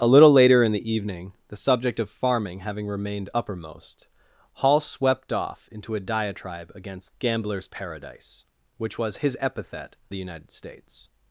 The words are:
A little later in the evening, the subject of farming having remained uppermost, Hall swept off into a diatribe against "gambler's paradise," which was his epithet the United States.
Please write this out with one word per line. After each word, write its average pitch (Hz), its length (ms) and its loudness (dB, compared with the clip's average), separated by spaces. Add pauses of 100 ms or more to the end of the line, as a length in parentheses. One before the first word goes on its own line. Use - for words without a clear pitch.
A 120 40 2
little 147 240 10
later 127 320 8
in 110 80 2
the 107 200 -4
evening, 98 420 -6 (160)
the 107 60 -12
subject 123 440 0
of 107 100 -4
farming 107 520 -4
having 104 260 -6
remained 101 460 -6
uppermost, 85 760 -8 (460)
Hall 139 260 4
swept - 540 -2
off 87 400 -4
into 107 240 -6
a - 20 -2
diatribe 95 760 -6
against 95 480 -14
"gambler's 104 480 -2
paradise," 76 760 -14 (320)
which 110 200 -4
was 110 200 -2
his 135 220 -2
epithet 95 540 -6 (140)
the 98 100 -8
United 87 320 -10
States. - 580 -18 (240)